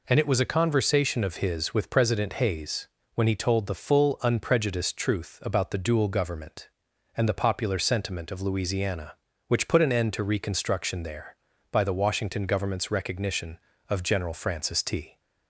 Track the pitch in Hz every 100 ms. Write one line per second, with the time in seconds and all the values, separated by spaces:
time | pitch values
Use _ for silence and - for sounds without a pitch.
0 | - 131 143 123 127 165 165 143 - 143
1 | 143 123 98 - 95 82 - 110 - 135
2 | 117 107 98 - 117 80 73 - - _
3 | _ - 113 107 - 117 101 98 - 143
4 | 147 135 120 120 - 123 107 90 85 -
5 | - 101 85 - 98 101 92 98 92 117
6 | 107 98 87 80 76 - - _ _ _
7 | _ - 113 - 117 - 104 95 - 117
8 | - 87 82 92 98 95 90 95 98 87
9 | 73 - _ _ _ 120 - 165 151 120
10 | 113 104 101 107 - 95 - 95 - 90
11 | 82 73 - _ _ _ _ 113 98 92
12 | 101 - 104 107 95 98 98 92 - 101
13 | - 90 101 - 82 82 _ _ _ 98
14 | 87 98 87 82 101 82 - - - 85
15 | - _ _ _